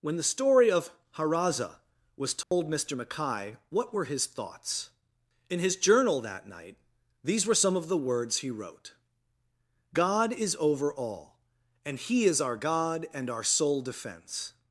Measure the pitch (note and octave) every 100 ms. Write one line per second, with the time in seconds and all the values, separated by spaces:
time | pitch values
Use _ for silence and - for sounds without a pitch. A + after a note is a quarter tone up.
0 | D3+ E3 D#3 - C4+ C4 A#3 F3 - -
1 | _ - D#3 E3 F3+ C#3+ F#2+ - _ _
2 | _ - C3+ - - F3+ D#3 D3+ - C3
3 | A#2+ - D3 A2 G2+ A2+ _ F#3 A#3+ G#3
4 | C3+ C#3 - - F#2+ - - - - _
5 | _ _ _ _ _ F3+ F#3 F#3 F#3 A#3
6 | B3 C#3+ A2 F#2+ G2 F2 E2+ - _ _
7 | _ _ C3+ G#3+ G3+ A3 F#3+ F#3 D#3+ F3+
8 | B2+ A#2+ A#2+ - C3+ A2 F#2 - - _
9 | _ _ _ _ _ _ _ _ _ D#3+
10 | F3+ G#3 A3+ B3+ G#3+ - D3+ C#3+ C#3+ C3+
11 | A#2+ F#2+ D2 _ _ _ _ _ D3 C3+
12 | - B3 G#3 D3+ C3+ A2+ D3+ E3 E3 E3
13 | D#3+ C#3 B2 A#2 A2+ - D3 C#3 B2+ -
14 | A#2 E2+ - - - _ _